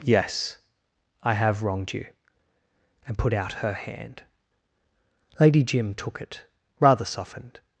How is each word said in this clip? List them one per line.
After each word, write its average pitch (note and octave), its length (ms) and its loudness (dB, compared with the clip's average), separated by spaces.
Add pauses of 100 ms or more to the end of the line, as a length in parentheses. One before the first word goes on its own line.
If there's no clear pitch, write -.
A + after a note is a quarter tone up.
"Yes. - 540 0 (640)
I A2+ 140 0
have G#2+ 260 0
wronged G2 320 -4
you"; - 140 -10 (960)
and A2 140 -6
put A2+ 160 2
out F#2+ 260 -6
her G#2+ 120 -4
hand. A2 500 -14 (1160)
Lady D3+ 240 8
Jim A#2 300 -2
took - 260 -10
it, - 240 -14 (360)
rather C3 260 6
softened. - 540 -14 (200)